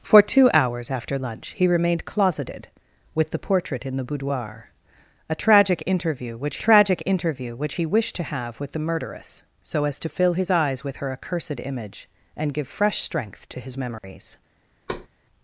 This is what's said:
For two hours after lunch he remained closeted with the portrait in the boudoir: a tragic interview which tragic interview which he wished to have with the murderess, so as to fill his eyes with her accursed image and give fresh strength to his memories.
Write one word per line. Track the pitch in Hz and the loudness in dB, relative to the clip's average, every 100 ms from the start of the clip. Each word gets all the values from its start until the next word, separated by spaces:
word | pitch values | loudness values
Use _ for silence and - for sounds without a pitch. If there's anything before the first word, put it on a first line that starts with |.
For | - 214 | 8 6
two | 202 - 254 | 8 6 6
hours | 156 127 120 120 | 6 2 -2 -4
after | 131 - 139 | -4 -4 -4
lunch | 127 113 - | -4 -6 -12
he | - 180 | 0 2
remained | 170 170 170 - | 4 2 0 -2
closeted | - 190 165 127 - - _ _ _ _ | 0 2 0 -6 -8 -14 _ _ _ _
with | - 151 | -2 -2
the | - | -2
portrait | - - - 131 135 | 0 0 0 -6 -4
in | 131 | -4
the | |
boudoir: | 127 143 135 135 107 110 - _ _ _ _ _ _ | -4 -4 -2 -4 -6 -10 -18 _ _ _ _ _ _
a | 160 | -2
tragic | - 208 202 175 - | 6 6 6 2 0
interview | 185 165 139 120 117 | 0 0 -4 -6 -4
which | 143 - | -4 -2
tragic | - 214 202 180 | 6 6 6 2
interview | - 190 170 139 123 120 | 0 0 0 -2 -8 -4
which | 147 | -4
he | - 160 | -2 0
wished | 208 214 - | 0 0 -4
to | |
have | 170 143 120 - | -4 -4 -6 -6
with | 143 | -6
the | 156 156 | -4 -2
murderess, | 165 131 - - - _ _ | -2 -4 -8 -6 -8 _ _
so | - 156 147 | -2 0 0
as | - | -2
to | 165 | -4
fill | - 180 | 0 2
his | 175 185 | 2 0
eyes | 180 147 131 | 2 0 -2
with | 139 - | -6 -6
her | 135 | -6
accursed | 131 - 170 - 143 | -6 -6 -6 -4 -6
image | - 131 107 - - _ _ - | -6 -6 -8 -12 -18 _ _ -4
and | 151 | -2
give | 143 135 | -2 -6
fresh | - 208 - | 0 0 0
strength | - 156 107 - - | -2 -4 -6 -14 -12
to | 127 | -10
his | 123 123 | -8 -6
memories. | 127 113 95 - - - _ _ _ _ - - - _ _ _ | -6 -6 -10 -12 -10 -12 _ _ _ _ -12 -12 -12 _ _ _